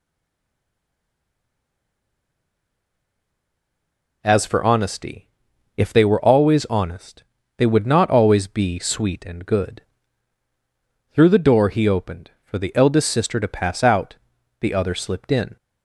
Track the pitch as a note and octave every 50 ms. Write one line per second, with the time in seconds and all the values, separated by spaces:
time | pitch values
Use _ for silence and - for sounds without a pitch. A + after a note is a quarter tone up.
0 | _ _ _ _ _ _ _ _ _ _ _ _ _ _ _ _ _ _ _ _
1 | _ _ _ _ _ _ _ _ _ _ _ _ _ _ _ _ _ _ _ _
2 | _ _ _ _ _ _ _ _ _ _ _ _ _ _ _ _ _ _ _ _
3 | _ _ _ _ _ _ _ _ _ _ _ _ _ _ _ _ _ _ _ _
4 | _ _ _ _ - G#2+ G#2+ G#2 - - - - - A2+ A#2 A2 G#2 F#2 - -
5 | - - - - _ _ _ _ _ _ _ _ _ _ _ - G#2+ - - A#2
6 | A2 G2+ G#2 - - A2+ B2+ C#3 D3 D3+ D#3 D3 - - A#2 G#2+ F#2+ F2 F2+ F#2
7 | - - _ - _ _ _ _ _ _ _ - B2 A#2 A2 A2 G#2 A#2+ C#3+ E3+
8 | F#3 - C#3 B2 A2 G#2+ G#2+ G2+ F#2+ - _ G#2+ G2 F2+ F2 F2 - - - -
9 | A2 G2 E2+ - - F#2 F2 F2 F2 - A2+ G#2 F#2 - - - _ _ _ _
10 | _ _ _ _ _ _ _ _ _ _ _ _ _ _ _ _ _ _ _ _
11 | _ _ _ - D#3 F3+ F#3+ G#3 D#3 C#3+ B2 A2 G#2 G2 - A2+ G#2+ G#2 G2 F2+
12 | - - F2+ F2+ - - _ _ _ _ - F#2+ F#2+ F2+ - - C3 C#3+ C#3 D#3
13 | - - - A#2 G#2+ - - A#2 G2+ F#2+ - - F#2 F2 F2 - - B2 A2 F#2+
14 | E2+ _ - _ _ _ _ _ _ _ _ _ - G#2 - F#2+ F2+ F#2 F2+ -
15 | - - F#2 F2+ - - C#3+ B2 G2 - - _ _ _ _ _